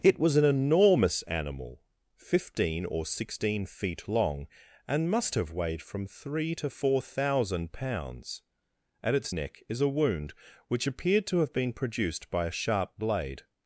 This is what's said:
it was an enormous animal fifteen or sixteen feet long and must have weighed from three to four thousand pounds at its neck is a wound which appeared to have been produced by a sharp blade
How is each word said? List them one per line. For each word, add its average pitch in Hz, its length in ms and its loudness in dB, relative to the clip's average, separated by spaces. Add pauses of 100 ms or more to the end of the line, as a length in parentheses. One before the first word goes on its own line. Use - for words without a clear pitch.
it - 160 6
was 151 180 2
an 147 80 6
enormous 143 800 4
animal 69 600 -6 (320)
fifteen 90 720 -2
or 80 200 -4
sixteen 107 640 -4
feet - 400 -6
long 82 400 0 (400)
and 160 240 0
must 233 240 -2
have 82 180 -2
weighed 82 280 -2
from 98 260 -6
three 156 480 -6
to 143 160 -4
four 135 320 2
thousand 113 680 0
pounds 73 720 -6 (600)
at 117 100 2
its 135 220 -2
neck 76 380 -6
is 120 120 -4
a 143 80 4
wound 117 460 0 (320)
which 123 180 0
appeared 196 420 2
to 180 120 2
have 151 120 2
been 127 220 -2
produced 113 560 -2
by 87 160 0
a 82 60 -2
sharp 101 480 -2
blade 90 440 -2 (240)